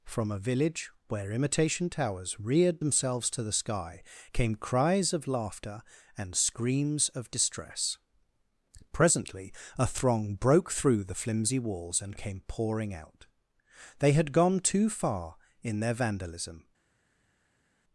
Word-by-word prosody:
From 110 -3 -4
a 100 - -5
village 135 - -1 0.2
where 105 -4 -6
imitation 155 +7 +1
towers 95 - -4
reared 165 +10 +3
themselves 130 -5 +2
to 120 - -4
the 105 -2 -6
sky - - -2 0.3
came 115 -4 -1
cries 165 - +2
of 150 -6 -4
laughter 110 -3 -5 0.3
and 90 -4 -9
screams 140 +5 +2
of 125 -4 -10
distress. - - 0 0.9
Presently 95 0 +2 0.3
a - - +3
throng 110 -5 0
broke 135 - +4
through 120 -8 +2
the 90 - -10
flimsy 110 +5 0
walls 90 -6 -2
and 100 +1 -11
came 95 -3 -10
pouring 110 -3 -4
out. 80 -3 -17 0.7
They 145 +1 +5
had 155 -1 +3
gone 180 +4 +5
too 205 +5 +3
far 85 - -4 0.2
in 110 -3 -4
their 120 +2 0
vandalism. 85 - -5
115 Hz, 130 wpm, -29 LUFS, 100-145 Hz, 0.9 s, They